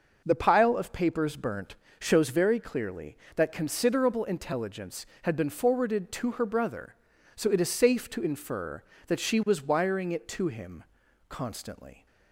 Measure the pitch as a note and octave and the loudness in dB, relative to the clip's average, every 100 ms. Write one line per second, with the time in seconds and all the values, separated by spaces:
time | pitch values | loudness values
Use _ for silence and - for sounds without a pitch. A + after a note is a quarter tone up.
0 | _ _ D#3+ D#3+ - F3+ A#3 A#3+ F#3 - | _ _ 0 2 6 6 6 4 -4 0
1 | E3+ D#3+ D3+ C#3+ C3 G2+ F#2 - _ _ | 0 2 -2 -2 -6 -6 -8 -16 _ _
2 | - E3 C#3 C#3 F#3+ A#3 - C#3+ G#2 F2+ | 4 4 4 2 2 2 -2 -4 -4 -6
3 | D2+ - - - D#3+ - D#3 - A#3+ C4 | -12 -16 -10 0 0 0 -4 0 2 4
4 | B3+ A3+ - F3 - C3 G#2+ G2 F#2+ - | 2 0 -4 -6 -4 -6 -6 -8 -12 -12
5 | - - - D3+ D3 - B3 B3+ A#3+ G#3 | -16 -6 -4 0 -2 2 2 2 0 -2
6 | F3 - A#3+ A3+ A3+ A3+ A3 G2+ - _ | -4 -4 -4 -2 0 0 -2 -6 -12 _
7 | _ _ _ - G#3+ F3+ F3 - B3 A#3+ | _ _ _ -2 2 2 2 6 4 4
8 | - - E3+ C#3 - A2+ E2 D2 _ - | -2 -4 -2 -4 -6 -6 -6 -8 _ -20
9 | - E3 - A3+ G#3 F3 C#3 D3+ F#3+ F#3+ | -4 -2 0 0 2 0 2 2 2 0
10 | F3+ E3+ - - F3+ A#2 F2+ E2+ - _ | -2 -6 -6 -4 -4 -4 -12 -14 -18 _
11 | _ _ _ - B2 - - - C#2 - | _ _ _ -8 -8 -8 -14 -14 -18 -20
12 | _ _ _ | _ _ _